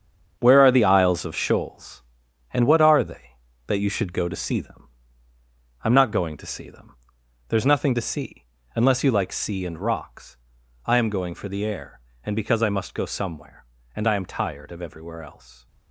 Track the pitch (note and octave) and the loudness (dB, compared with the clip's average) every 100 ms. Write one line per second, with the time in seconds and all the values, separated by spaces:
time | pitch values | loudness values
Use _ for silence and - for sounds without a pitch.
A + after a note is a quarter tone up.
0 | _ _ _ _ A#2+ C3+ C3+ B2+ G2+ F#2+ | _ _ _ _ 6 8 8 6 6 6
1 | F#2 F2 E2+ - - G#2+ D2+ - - - | 6 2 -4 -6 0 0 -2 -12 -20 -20
2 | _ _ _ _ _ B2+ A#2+ D#3+ D#3 D3+ | _ _ _ _ _ 0 2 4 4 4
3 | F2 D#2+ - _ _ _ - G#2 G2+ - | 0 -10 -18 _ _ _ -4 -2 -2 -2
4 | F#2 F2 F2 F2 - A#2+ - - - _ | -4 -2 -4 -4 -4 -4 -4 -18 -20 _
5 | _ _ _ _ _ _ _ _ A2+ C3 | _ _ _ _ _ _ _ _ 2 4
6 | B2+ G2+ E2+ D2 - - - - - _ | 4 0 -2 -6 -12 -14 -14 -18 -20 _
7 | _ _ _ _ _ A2+ A#2 D3 C#3 B2 | _ _ _ _ _ 0 2 0 0 -2
8 | - D3+ C3+ - _ _ _ A#2+ B2+ B2+ | -4 -8 -10 -14 _ _ _ 0 2 2
9 | C#3+ A2 F#2 - - G2 F2+ D#2+ G#2 F#2+ | 2 2 -2 -6 -6 -4 -6 -4 -4 -4
10 | - - - _ _ _ _ _ - B2 | -6 -20 -20 _ _ _ _ _ 0 2
11 | A2+ G2+ F2 E2+ F#2+ G2 G#2+ F#2 C#2 - | 2 -2 -4 -6 -6 -4 -4 -6 -10 -20
12 | _ _ - G#2 - A2+ G#2+ G2+ - - | _ _ -6 -4 -2 0 0 -2 -4 -6
13 | F#2+ - F#2+ D2+ - - _ _ _ - | -6 -4 -6 -6 -14 -20 _ _ _ -4
14 | A2 G#2 F#2 - G2 C#2+ D2 E2+ E2+ D#2+ | -2 -2 -4 -6 -6 -6 -14 -12 -10 -10
15 | E2 E2 D2 - - - _ _ _ | -12 -12 -14 -18 -20 -20 _ _ _